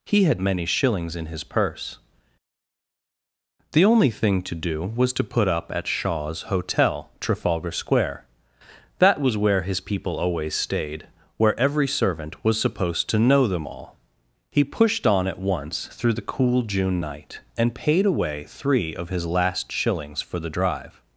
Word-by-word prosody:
He 205 Hz, -1 st, +4 dB
had 155 Hz, -, +2 dB
many 95 Hz, -3 st, 0 dB
shillings 90 Hz, -5 st, 0 dB
in 80 Hz, -1 st, -6 dB
his 80 Hz, -1 st, -7 dB
purse. -, -, -2 dB, 1.7 s
The 160 Hz, +4 st, +6 dB
only 220 Hz, -, +6 dB
thing 100 Hz, -4 st, 0 dB
to 90 Hz, -, -6 dB
do 80 Hz, -1 st, -3 dB
was 120 Hz, +7 st, 0 dB
to -, -, -1 dB
put 110 Hz, -5 st, 0 dB
up 85 Hz, -3 st, -1 dB
at -, -, -4 dB
Shaw's 80 Hz, 0 st, -2 dB
Hotel, 90 Hz, -2 st, 0 dB
Trafalgar 85 Hz, 0 st, -1 dB
Square; -, -, -1 dB, 0.7 s
that 185 Hz, -3 st, +6 dB
was 130 Hz, -6 st, +1 dB
where 100 Hz, -2 st, +3 dB
his 95 Hz, +1 st, -2 dB
people 95 Hz, -2 st, -4 dB
always 85 Hz, -3 st, -2 dB
stayed, 75 Hz, 0 st, -3 dB, 0.3 s
where 110 Hz, -1 st, +3 dB
every 140 Hz, +3 st, +2 dB
servant 80 Hz, -, -2 dB
was 110 Hz, 0 st, +2 dB
supposed 85 Hz, -4 st, -1 dB
to 110 Hz, -, +1 dB
know 130 Hz, +4 st, +5 dB
them 90 Hz, -7 st, -2 dB
all. -, -, -13 dB, 0.5 s
He 145 Hz, -, +3 dB
pushed 215 Hz, -, +1 dB
on 95 Hz, -3 st, +3 dB
at -, -, -5 dB
once 95 Hz, -1 st, -3 dB
through 120 Hz, -2 st, 0 dB
the -, -, -6 dB
cool 125 Hz, -1 st, +2 dB
June 95 Hz, -4 st, -1 dB
night, 75 Hz, -3 st, -8 dB, 0.2 s
and 115 Hz, 0 st, +2 dB
paid 155 Hz, +9 st, +2 dB
away 75 Hz, -, 0 dB
three 125 Hz, -, -1 dB
of 85 Hz, 0 st, -7 dB
his 90 Hz, -2 st, -2 dB
last 90 Hz, +1 st, 0 dB
shillings 75 Hz, 0 st, -2 dB
for 90 Hz, -, -6 dB
the 80 Hz, 0 st, -6 dB
drive. 90 Hz, +2 st, -3 dB
95 Hz, 165 wpm, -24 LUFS, 85-125 Hz, 1.7 s, The